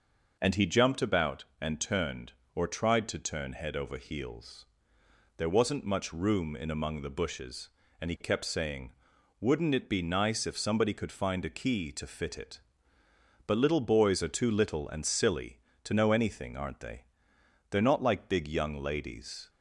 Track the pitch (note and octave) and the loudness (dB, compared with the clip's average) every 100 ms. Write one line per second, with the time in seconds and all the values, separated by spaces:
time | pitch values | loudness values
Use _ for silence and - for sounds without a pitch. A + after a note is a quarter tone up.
0 | _ _ _ _ F#2+ F#2+ F#2+ A2+ B2+ C3+ | _ _ _ _ 0 4 4 6 6 4
1 | A2 F2+ D2+ C#2 - _ D#2 D#2 - G2+ | 2 2 2 -2 -16 _ -6 -4 0 0
2 | D2+ B1+ A#1+ _ _ - F2 - A2 A#2 | 0 -4 -12 _ _ -4 -4 0 2 2
3 | A2 D#2+ - D#2 C2+ B1+ D#2 D2 C2+ C2+ | 0 -8 -6 -6 -6 -6 -6 -4 -6 -8
4 | - D2+ B1 A1+ - - - _ _ _ | -8 -8 -8 -10 -16 -20 -20 _ _ _
5 | _ _ _ - E2 G2+ B2 C#3+ G#2 F#2+ | _ _ _ -4 4 4 4 0 -2 -2
6 | - E2 G2 G2+ D#2 C#2+ D#2 D2+ D#2 D2+ | -2 -2 2 2 0 -4 -4 -2 -2 -4
7 | C#2+ C#2+ E2+ - B1+ - - _ _ _ | -6 -4 -4 -4 -12 -12 -16 _ _ _
8 | E2+ E2+ - G2+ - F#2 D#2 C#2 B1+ _ | -6 -6 -2 -2 0 -4 -4 -6 -12 _
9 | _ _ _ _ G#2+ D3+ E3 C3 - G2 | _ _ _ _ 0 2 2 0 0 -2
10 | E2+ F#2 G#2+ A2 - - - G#2+ G#2+ G2 | 0 2 2 0 -4 -4 -2 2 2 0
11 | F#2 - G2 F#2 D#2+ - C3+ A2+ D#2 - | -8 -2 -2 0 -4 -4 -2 -2 -4 -8
12 | E2+ - E2 - - - _ _ _ _ | -14 -6 -6 -6 -14 -18 _ _ _ _
13 | _ _ _ _ - G#2+ D3 E3 G#2+ A2 | _ _ _ _ -2 2 4 2 4 6
14 | G#2 F2+ E2 - A#2+ G#2 G#2 D#2 C#2+ D#2 | 6 4 -2 0 0 2 2 0 -6 -6
15 | D2+ - A#2 D2+ A#1 - _ _ - G#2 | -4 2 2 0 -8 -16 _ _ -2 2
16 | G#2+ A2 A2 - B1 B1+ C#2+ B1 A#1 A1+ | 4 4 2 -4 -10 -6 -8 -8 -12 -12
17 | _ _ _ _ _ _ _ G2+ A#2 D3+ | _ _ _ _ _ _ _ 2 4 4
18 | B2 G2 - F#2 D2 D#2 D2+ D2 C#2 D2+ | 2 0 0 -2 0 -2 -2 -4 -4 -4
19 | C#2+ A1+ - - - _ | -6 -12 -14 -14 -16 _